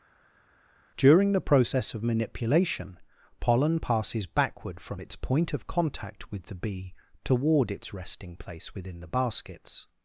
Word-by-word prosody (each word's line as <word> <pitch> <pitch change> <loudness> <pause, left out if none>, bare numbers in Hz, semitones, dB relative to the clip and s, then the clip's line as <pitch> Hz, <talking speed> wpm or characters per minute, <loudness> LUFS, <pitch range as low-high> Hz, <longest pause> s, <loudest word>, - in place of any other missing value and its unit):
During 175 +9 +7
the 190 - +2
process 130 -3 +3
of 110 - -7
manipulation 115 - 0 0.4
pollen 150 +7 +3
passes 110 -4 0
backward - - -2
from - - -9
its - - -9
point 160 +5 -1
of 145 - -4
contact 145 - -4
with 100 -4 -7
the 95 - -11
bee 95 -1 -7 0.3
toward 135 -1 +3
its 105 +2 -4
resting 90 -2 -5
place 90 -3 -10
within 95 -3 -9
the 85 - -13
baskets. 125 +5 -3
115 Hz, 135 wpm, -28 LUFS, 95-145 Hz, 0.4 s, During